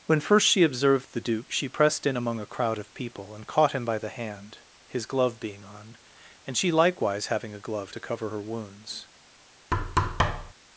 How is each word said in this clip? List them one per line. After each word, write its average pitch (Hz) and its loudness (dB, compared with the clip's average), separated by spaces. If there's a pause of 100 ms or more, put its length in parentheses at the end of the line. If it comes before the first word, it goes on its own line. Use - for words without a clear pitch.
When 156 4
first 208 6
she 185 6
observed 135 4
the 120 -2
Duke 113 -2
she - -4
pressed 151 2
in 131 2
among 120 -2
a 104 -8
crowd 113 -2
of - -12
people 107 -10
and 107 -14
caught 151 4
him 123 -2
by 113 0
the 107 -4
hand, 104 -10 (280)
his 117 -4
glove 127 0
being 104 -8
on, 104 -16 (480)
and 135 -6
she 180 2
likewise 160 2
having 107 -2
a 104 -12
glove 104 -6
to - -10
cover 113 -6
her 104 -6
wounds. 107 -10 (1700)